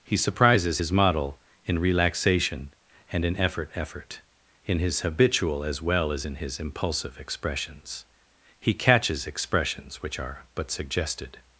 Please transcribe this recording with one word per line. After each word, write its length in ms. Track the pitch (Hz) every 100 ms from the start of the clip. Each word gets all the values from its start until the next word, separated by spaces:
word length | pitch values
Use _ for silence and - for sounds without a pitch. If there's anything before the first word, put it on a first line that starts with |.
He 140 | - 101
surprises 600 | - - 120 117 87 82
his 160 | 80
model 480 | 98 95 78 69 - _ _ -
in 140 | 85
relaxation 920 | 92 90 87 - 101 90 - 69 71 _ _ - _
and 140 | 90 85
in 100 | 90
effort 360 | 95 - 76
effort, 480 | - 80 76 - - _ _ _ _ -
in 140 | 87
his 220 | 87 80
habitual 640 | 87 80 127 - 85 71
as 180 | 73 73
well 300 | 80 90 78
as 140 | 71
in 120 | 76 71
his 240 | 73 -
impulsive 580 | 76 - 90 78 69 -
expressions; 840 | 69 - 80 73 - 73 - - - _ _ _ _ _
he 140 | -
catches 520 | 104 - 120 - 76 -
expressions 760 | - - 90 78 - 67 -
which 160 | 76 -
are 260 | 65 71 -
but 160 | - 73
suggested. 680 | - 69 - 78 - 65 - _